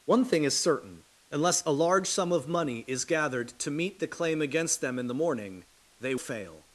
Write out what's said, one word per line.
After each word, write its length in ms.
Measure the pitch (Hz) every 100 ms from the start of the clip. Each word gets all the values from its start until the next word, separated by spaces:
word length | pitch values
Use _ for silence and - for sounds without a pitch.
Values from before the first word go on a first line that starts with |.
One 200 | - 226
thing 200 | 247 165
is 120 | 143 -
certain: 460 | 175 139 98 85 _ _ _
unless 320 | 147 170 -
a 80 | -
large 360 | 143 165 190 190
sum 240 | - 175
of 160 | 175 135
money 360 | 170 156 117 120
is 180 | 131
gathered 440 | - 160 151 127 117 -
to 100 | 151
meet 300 | 147 180 -
the 80 | 151
claim 340 | - 165 160
against 400 | 147 160 165 -
them 160 | 139 127
in 80 |
the 160 | 123 127
morning, 440 | 165 127 101 92 - _ _ _
they 160 | 131 127
fail. 480 | - 117 92 78 _